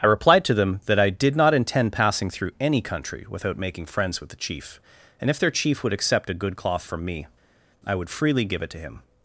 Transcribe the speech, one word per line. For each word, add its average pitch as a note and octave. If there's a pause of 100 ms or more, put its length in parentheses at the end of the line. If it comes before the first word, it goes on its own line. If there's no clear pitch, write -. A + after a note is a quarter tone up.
I -
replied E3
to B2+
them G2
that G#2
I G2+
did C3+
not D#3
intend A#2+
passing G2+
through F2+
any C#3+
country -
without F2
making F2+
friends F#2
with D2
the -
chief; - (400)
and -
if D3
their F3
chief -
would A2
accept -
a F#2
good F#2+
cloth F2+
from E2
me, E2 (580)
I G2+
would F2+
freely C#3
give F2+
it E2
to E2
him. D#2+ (240)